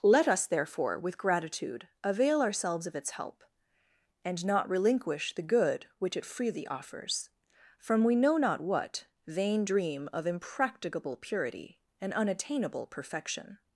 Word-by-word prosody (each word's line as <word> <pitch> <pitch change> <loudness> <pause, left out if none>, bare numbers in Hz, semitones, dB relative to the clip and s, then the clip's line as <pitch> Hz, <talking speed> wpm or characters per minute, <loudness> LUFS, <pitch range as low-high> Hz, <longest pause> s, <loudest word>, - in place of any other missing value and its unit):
Let 410 -6 +9
us - - +5
therefore - - 0
with 180 +1 -5
gratitude 175 -9 -1 0.2
avail 260 +10 +4
ourselves 180 -7 0
of 170 - -9
its 145 - -3
help, - - -10 0.8
and 180 -1 -3
not 200 +1 +3
relinquish 185 - +2
the 180 - -5
good 235 +8 +3
which 185 -1 -1
it - - -5
freely 235 -3 -3
offers, - - -4 0.5
from 225 -1 +3
we 235 +1 +6
know 285 +6 +6
not 260 -6 +3
what 190 +4 -2 0.2
vain 200 +6 +1
dream 170 -8 0
of 165 - -4
impracticable 260 +10 -2
purity - - -5 0.2
and 195 0 -4
unattainable 240 - -1
perfection." 205 -3 -7
200 Hz, 140 wpm, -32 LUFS, 175-240 Hz, 0.8 s, Let